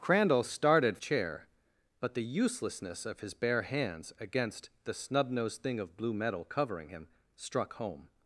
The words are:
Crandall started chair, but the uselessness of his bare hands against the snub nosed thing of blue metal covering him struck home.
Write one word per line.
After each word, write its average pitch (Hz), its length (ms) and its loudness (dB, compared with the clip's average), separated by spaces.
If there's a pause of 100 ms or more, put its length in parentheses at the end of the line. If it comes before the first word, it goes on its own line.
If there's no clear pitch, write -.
Crandall 175 400 6
started 147 560 4
chair, 90 520 -2 (500)
but 123 160 -4
the 120 80 -2
uselessness 113 800 -2
of 107 140 -6
his 101 160 -8
bare 120 280 2
hands 104 580 -4
against 117 500 -4 (140)
the 110 100 -4
snub 135 340 0
nosed 117 320 -2
thing 123 200 -2
of 87 160 -8
blue 113 180 -2
metal 104 300 -2
covering 95 460 -4
him 82 180 -12 (260)
struck - 380 -4
home. 90 360 -8 (160)